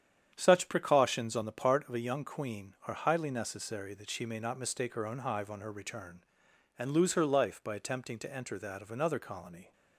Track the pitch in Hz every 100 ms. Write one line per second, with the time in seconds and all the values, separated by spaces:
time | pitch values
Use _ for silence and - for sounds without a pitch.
0 | _ _ _ - - 180 - 175 - 143
1 | 123 - 113 117 107 - 131 139 139 120
2 | 120 139 135 - 135 104 98 - - 104
3 | 156 165 151 123 104 101 - 107 98 101
4 | 104 - 117 113 113 131 127 - 123 120
5 | 107 131 131 104 104 104 107 104 98 113
6 | 90 87 _ _ _ _ _ - 123 151
7 | 180 185 151 139 107 - 117 104 - 131
8 | 127 113 - 135 120 101 101 98 101 117
9 | 160 135 - 95 90 87 95 _ _